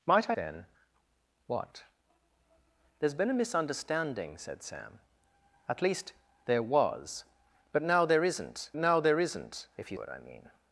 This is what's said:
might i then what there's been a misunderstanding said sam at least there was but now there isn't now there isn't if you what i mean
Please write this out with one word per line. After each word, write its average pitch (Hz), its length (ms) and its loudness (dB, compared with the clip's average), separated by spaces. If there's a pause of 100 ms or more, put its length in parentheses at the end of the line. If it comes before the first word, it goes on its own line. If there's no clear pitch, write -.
might 202 240 6
i 233 60 0
then 85 320 -4 (800)
what - 360 -6 (1160)
there's 147 160 0
been 196 160 0
a 262 40 0
misunderstanding 151 1000 -2
said - 260 -12
sam - 360 -14 (720)
at 123 120 -4
least 185 320 -2 (320)
there 120 180 2
was 113 640 0 (480)
but 147 100 2
now 170 220 4
there 160 200 4
isn't - 520 -4
now 165 220 4
there 156 200 4
isn't 85 580 -4
if - 140 -10
you 95 60 -6
what 55 160 -8
i 64 100 -10
mean 62 300 -20 (220)